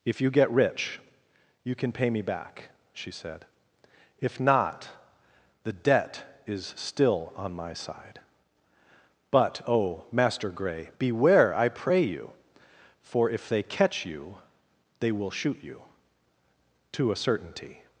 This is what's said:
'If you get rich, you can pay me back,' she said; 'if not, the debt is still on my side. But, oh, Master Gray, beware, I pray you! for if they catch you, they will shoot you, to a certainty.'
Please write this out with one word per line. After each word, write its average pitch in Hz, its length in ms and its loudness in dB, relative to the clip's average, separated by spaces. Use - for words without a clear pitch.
'If 117 140 -2
you 131 120 2
get 135 200 6
rich, 117 480 2
you 127 120 -4
can 123 160 -2
pay 120 180 0
me 113 120 0
back,' - 480 -8
she - 180 -12
said; 78 340 -12
'if - 200 -4
not, 127 500 2
the 110 100 -6
debt - 720 0
is 98 280 -8
still 98 600 0
on 95 180 -8
my 85 200 -8
side. - 460 -14
But, 120 380 4
oh, 98 440 0
Master 117 380 0
Gray, 85 480 -6
beware, 127 560 6
I 113 160 2
pray 180 320 0
you! 76 320 -4
for 117 280 0
if 110 200 -6
they 107 140 0
catch - 420 0
you, 80 320 -12
they 117 120 0
will 101 200 -4
shoot - 320 -6
you, 69 200 -16
to 123 180 0
a 98 40 0
certainty.' - 680 -4